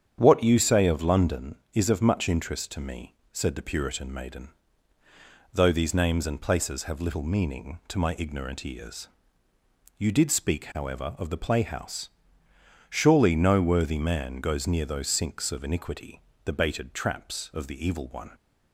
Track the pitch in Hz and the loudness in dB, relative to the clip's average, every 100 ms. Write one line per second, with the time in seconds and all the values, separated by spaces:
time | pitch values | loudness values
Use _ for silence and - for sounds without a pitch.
0 | _ - 120 151 113 117 - 110 92 76 | _ 6 6 8 6 4 6 4 4 2
1 | 80 95 87 69 67 - _ 113 101 95 | 2 4 4 0 -10 -16 _ -2 0 2
2 | 113 - - 85 - 71 - - 67 62 | 2 2 0 0 -2 -8 -8 -10 -10 -12
3 | 62 _ _ - 90 71 - 78 67 - | -14 _ _ -4 -4 -4 -6 -4 -4 -6
4 | 67 65 64 65 65 _ _ _ _ _ | -8 -10 -12 -14 -18 _ _ _ _ _
5 | _ _ - - _ 92 90 82 82 90 | _ _ -20 -20 _ 4 4 4 0 2
6 | 87 85 76 73 - 90 - 67 - 76 | 2 2 -2 -6 0 0 0 -8 -8 -6
7 | 87 - 73 101 82 64 62 80 - 95 | -4 -4 -2 0 -2 -4 -12 -16 -8 -2
8 | 82 85 78 69 65 65 73 62 57 - | -2 -2 -8 -6 -8 -10 -10 -12 -14 -16
9 | - _ _ _ _ _ _ _ _ _ | -18 _ _ _ _ _ _ _ _ _
10 | 104 107 156 - - 76 - 80 67 65 | 0 2 2 2 0 -2 -4 -6 -6 -6
11 | 67 - 82 - - 117 107 62 - - | -8 -6 -8 -6 0 0 0 -6 -10 -14
12 | - _ _ _ _ _ _ _ _ - | -14 _ _ _ _ _ _ _ _ 4
13 | 147 156 104 80 90 98 85 87 78 78 | 6 8 6 6 4 4 4 2 2 0
14 | 80 82 65 65 80 73 90 85 73 71 | -2 -2 -4 -6 -4 -4 -2 -2 -2 -6
15 | 67 - 80 - - 67 69 87 - - | -4 -4 -4 -6 -8 -6 -4 -4 -4 -12
16 | - - _ _ - 78 82 71 65 - | -12 -20 _ _ -8 -2 -2 -2 -10 -6
17 | 107 65 - - - 80 71 67 87 82 | -4 -6 -10 -14 -10 -10 -10 -6 -4 -4
18 | 65 62 57 - _ _ _ | -8 -12 -14 -20 _ _ _